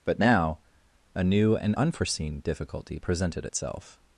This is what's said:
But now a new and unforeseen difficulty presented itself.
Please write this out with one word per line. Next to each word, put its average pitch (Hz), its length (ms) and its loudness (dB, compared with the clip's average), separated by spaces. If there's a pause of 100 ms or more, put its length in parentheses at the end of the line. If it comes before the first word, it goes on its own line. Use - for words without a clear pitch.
But 85 160 0
now 92 400 4 (540)
a 95 100 -2
new 104 320 4
and 104 200 0
unforeseen 80 680 -2
difficulty 78 580 -6
presented 87 500 -2
itself. - 560 -8 (180)